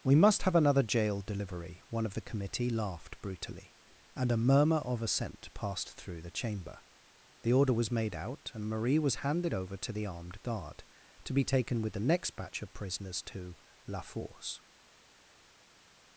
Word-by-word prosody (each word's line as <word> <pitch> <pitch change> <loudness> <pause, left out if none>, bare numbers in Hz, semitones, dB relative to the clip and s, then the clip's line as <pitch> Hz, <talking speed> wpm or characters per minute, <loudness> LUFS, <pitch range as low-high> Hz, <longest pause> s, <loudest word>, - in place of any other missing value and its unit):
"We 135 0 +7
must 205 +7 +8
have 185 -2 +3
another 145 -4 +7
jail 105 -4 +2
delivery," 90 -4 -6
one 115 -1 0
of 100 - -10
the - - -5
committee 115 +3 -2
laughed 105 -7 -4
brutally; 95 -3 -8 0.4
and 125 -1 +1
a 120 - +3
murmur 140 +7 +6
of 125 -5 -2
assent 110 - -1
passed 100 0 -4
through 85 -4 -10
the 85 - -10
chamber. 105 -5 -5 0.6
The 115 - +4
order 130 0 +6
was 115 -1 +1
made 110 -2 0
out, 130 +6 -6
and 105 -1 -5
Marie 110 +6 +2
was 140 -8 +2
handed 165 +4 0
over 95 +1 -3
to 105 +5 -4
the 105 0 -3
armed 90 +2 -10
guard, 110 -10 -6 0.4
to - - -4
be 135 0 +5
taken 125 -3 +1
with 110 - -2
the 105 - -4
next 165 - +3
batch - - -7
of - - -9
prisoners 95 -2 -4
to 90 -2 -10 0.3
La - - -5
Force. - - -7
110 Hz, 175 wpm, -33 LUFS, 100-130 Hz, 0.6 s, must